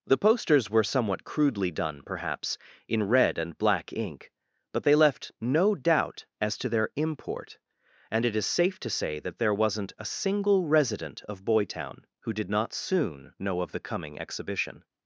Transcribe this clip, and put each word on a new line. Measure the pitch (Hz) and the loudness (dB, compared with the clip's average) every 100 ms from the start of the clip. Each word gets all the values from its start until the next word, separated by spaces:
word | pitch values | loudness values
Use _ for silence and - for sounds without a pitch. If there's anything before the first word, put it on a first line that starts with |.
The | - 131 | 2 4
posters | 208 233 - 147 110 | 4 2 4 2 4
were | 110 | 2
somewhat | 107 135 113 92 | 2 0 0 -4
crudely | - - 147 101 92 | -4 0 2 2 -2
done, | 80 80 73 | 0 -4 -6
perhaps, | - 92 85 73 - - - - - | -8 -6 -4 -6 -6 -8 -12 -20 -4
in | 110 | -2
red | 101 127 101 78 | 2 2 2 0
and | 82 - | -6 0
black | 107 90 - | 0 0 -2
ink, | - 104 69 - _ _ _ _ | -6 -6 -8 -16 _ _ _ _
but | 117 | -2
they | 143 | 2
left | 151 151 - - _ | 6 4 2 -16 _
no | 117 147 196 | 0 2 2
doubt | 175 147 151 80 - - _ | 2 2 2 0 -6 -20 _
as | 107 - | -4 -2
to | 117 | -2
their | 113 110 | 0 0
import, | - 156 151 - - - - _ _ _ _ _ | -2 -4 -4 -6 -8 -8 -20 _ _ _ _ _
and | 110 | 0
it | 120 | 0
is | 104 101 | 0 -2
safe | - 175 - | 0 0 0
to | - | -8
say | - 87 76 | -4 -4 -4
that | 87 87 | -8 -2
there | 110 | 0
wasn't | 101 110 107 98 - | 2 2 0 -6 -8
a | |
single | - - 190 208 202 196 | -10 -4 -2 0 2 2
resident | 165 156 123 107 78 73 - | 4 2 2 -4 -8 -10 -10
of | 98 | -6
Boytown | 98 110 101 87 69 - _ _ | 2 2 2 -4 -8 -10 _ _
who | - | -6
did | 104 92 | -4 0
not | 107 113 | 0 0
soon | - - 190 107 71 69 _ | -6 -2 0 0 -4 -16 _
know | 98 90 | -2 -2
of | 87 | -2
the | 90 | -6
coming | - 107 76 76 | -6 -6 -6 -10
exhibition. | 80 - 85 98 - - _ _ | -10 -8 -6 -4 -6 -10 _ _